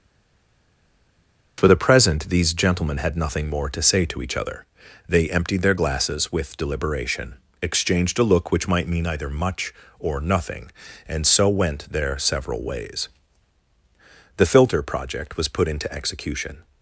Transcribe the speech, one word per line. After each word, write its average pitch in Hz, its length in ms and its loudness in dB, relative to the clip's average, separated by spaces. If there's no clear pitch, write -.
For 95 80 6
the 87 180 8
present 104 460 4
these 85 240 2
gentlemen 82 460 0
had 80 180 -4
nothing 76 340 -2
more 73 200 -4
to 80 120 -6
say 90 260 2
to - 140 -8
each 65 140 -6
other; - 300 -8
they 85 220 2
emptied 90 320 0
their 95 200 2
glasses 76 540 -2
with 78 240 -4
deliberation, 69 800 -4
exchanged 87 580 0
a 120 40 4
look 92 280 4
which 87 160 2
might 87 220 0
mean 85 160 -2
either 78 240 -4
much 82 460 -4
or 76 240 -4
nothing, 87 480 -2
and 78 200 -4
so 101 240 4
went 87 420 -2
their 69 240 -2
several 64 460 -4
ways. 60 480 -8
The 92 80 6
filter 127 340 6
project 67 560 -8
was 82 120 -4
put 85 200 0
into 76 240 -6
execution. - 680 -8